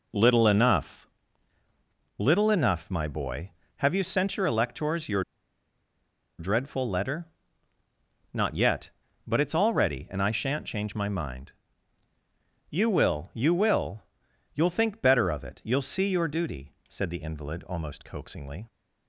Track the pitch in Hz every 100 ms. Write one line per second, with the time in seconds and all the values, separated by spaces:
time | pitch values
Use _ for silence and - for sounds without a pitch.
0 | _ 98 117 120 113 104 123 90 - -
1 | _ _ _ _ _ _ _ _ _ _
2 | _ - 107 180 214 202 117 87 - 87
3 | 78 73 67 64 90 _ _ _ 143 185
4 | 185 - 196 - 180 110 120 - 151 165
5 | - 101 92 _ _ _ _ _ _ _
6 | _ _ _ - 85 113 139 135 127 92
7 | 104 156 165 _ _ _ _ _ _ _
8 | _ _ _ 110 104 85 120 82 - _
9 | _ _ - 113 147 160 214 185 92 69
10 | 78 98 101 110 135 - - 107 104 107
11 | 101 98 71 64 69 _ _ _ _ _
12 | _ _ _ _ _ _ _ 151 226 185
13 | 104 76 82 110 139 175 220 131 76 107
14 | _ _ _ _ _ - 170 190 226 196
15 | 127 131 92 73 67 - - 131 135 -
16 | 196 180 165 156 165 71 69 _ _ -
17 | 95 82 78 76 73 82 - 90 78 -
18 | - 76 - - 69 76 113 _ _ _